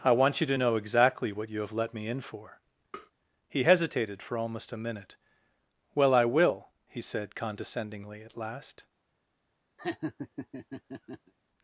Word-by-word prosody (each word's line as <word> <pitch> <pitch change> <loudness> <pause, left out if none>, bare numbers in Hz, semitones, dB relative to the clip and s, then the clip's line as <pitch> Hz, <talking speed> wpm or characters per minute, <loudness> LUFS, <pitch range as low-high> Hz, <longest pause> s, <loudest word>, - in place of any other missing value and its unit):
I 130 - +6
want 135 +5 +4
you 160 - +2
to 135 0 +2
know 120 -3 +2
exactly 110 +1 +3
what 105 +2 -7
you 105 -1 -5
have 105 0 -6
let 115 +1 -2
me 110 -1 -7
in 125 +4 -4
for." 110 -3 -14 0.9
He 130 - 0
hesitated 135 - +3
for 120 - -5
almost 115 +1 -4
a - - -6
minute. 110 -4 -8 0.8
"Well 140 -2 +5
I 120 -1 +7
will," 150 +9 +3 0.2
he - - -9
said 105 -1 -3
condescendingly 105 -1 -6
at 110 +1 -20
last. 110 -1 -9
115 Hz, 140 wpm, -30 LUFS, 105-125 Hz, 0.9 s, I